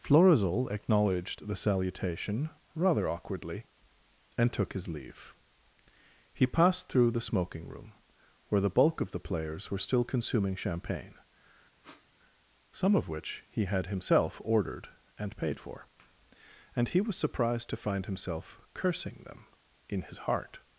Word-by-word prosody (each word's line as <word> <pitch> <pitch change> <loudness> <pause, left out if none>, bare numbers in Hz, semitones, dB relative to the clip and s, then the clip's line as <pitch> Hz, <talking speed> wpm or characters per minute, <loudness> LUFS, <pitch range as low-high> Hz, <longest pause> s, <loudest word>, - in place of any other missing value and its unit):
Florizel 130 - +6
acknowledged 105 -4 +1
the 105 - -2
salutation 95 - -1 0.2
rather 175 +1 +3
awkwardly, 85 - -5 0.7
and 120 +1 +3
took 100 -5 -2
his 95 -2 -4
leave. 75 -6 -10 1.0
He 130 +4 +1
passed 180 +2 +5
through 120 -2 +5
the 115 0 -1
smoking 90 -4 -2
room, - - -14 0.5
where 100 -1 +3
the 100 -1 0
bulk 160 +1 +5
of 95 - -2
the 90 - -4
players 80 0 -4
were 100 - -2
still 120 +6 +2
consuming 115 -6 0
champagne, 90 -3 -5 1.5
some 195 +2 +3
of 200 - +2
which 80 -1 -6
he 110 - -1
had 95 -1 -1
himself 95 -1 +2
ordered 110 -2 0 0.3
and 105 -1 -6
paid - - -2
for; - - -13 0.9
and 120 0 +2
he 180 - +4
was 210 -2 -1
surprised 120 -5 +1
to - - -5
find 100 -2 -1
himself 95 -4 -4
cursing - - -1
them - - -17 0.4
in 95 -2 -3
his - - -12
heart. - - -2
105 Hz, 140 wpm, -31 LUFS, 95-125 Hz, 1.5 s, Florizel